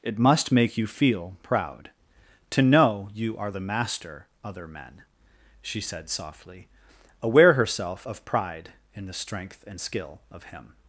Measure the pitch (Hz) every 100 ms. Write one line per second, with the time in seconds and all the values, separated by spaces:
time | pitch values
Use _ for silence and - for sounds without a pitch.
0 | - 107 127 156 - 123 117 - 110 -
1 | 139 101 87 92 - 117 80 62 - _
2 | _ _ _ _ _ - 131 147 135 101
3 | 101 104 113 110 104 95 95 107 117 -
4 | 85 73 - _ 104 92 82 76 62 -
5 | - _ _ _ _ _ - 110 - 85
6 | 78 - 78 - 90 92 - _ _ _
7 | _ _ 117 127 175 135 110 - 90 92
8 | 127 107 - 117 92 80 82 - _ -
9 | 95 92 - 101 95 - - 92 - 110
10 | 73 78 _ 95 - 76 57 _